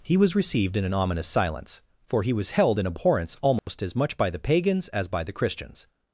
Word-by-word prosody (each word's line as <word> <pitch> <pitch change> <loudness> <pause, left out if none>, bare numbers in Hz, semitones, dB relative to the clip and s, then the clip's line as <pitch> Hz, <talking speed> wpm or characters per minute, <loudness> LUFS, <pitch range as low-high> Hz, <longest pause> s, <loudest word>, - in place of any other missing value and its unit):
He 170 +4 +2
was 195 -2 +5
received 125 - +2
in 100 - 0
an 95 +1 -2
ominous 90 -4 0
silence, - - 0 0.3
for - - 0
he 125 - 0
was 105 -5 -1
held 105 - +4
in 100 - 0
abhorrence 85 -1 0
almost 130 -6 0
as 95 -3 -3
much 145 +4 -1
by 95 - +1
the 90 - -9
pagans 180 +5 +1
as 100 -3 -2
by 90 -2 -3
the - - -10
Christians. - - -4
105 Hz, 225 wpm, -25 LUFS, 90-150 Hz, 0.3 s, was